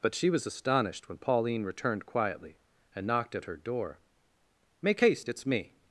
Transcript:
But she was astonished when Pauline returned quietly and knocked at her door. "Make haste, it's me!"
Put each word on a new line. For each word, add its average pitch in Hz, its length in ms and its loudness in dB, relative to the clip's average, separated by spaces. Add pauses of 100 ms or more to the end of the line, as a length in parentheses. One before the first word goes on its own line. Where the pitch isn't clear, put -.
But - 140 0
she 175 140 2
was 165 160 0
astonished 123 640 0
when 85 120 -10
Pauline 117 440 2
returned 101 420 -2
quietly 98 520 -2 (380)
and 98 120 -4
knocked 117 280 0
at 92 100 -4
her 85 120 -8
door. 101 420 -6 (800)
"Make 202 200 2
haste, 196 300 4
it's - 200 -6
me!" 123 300 0 (140)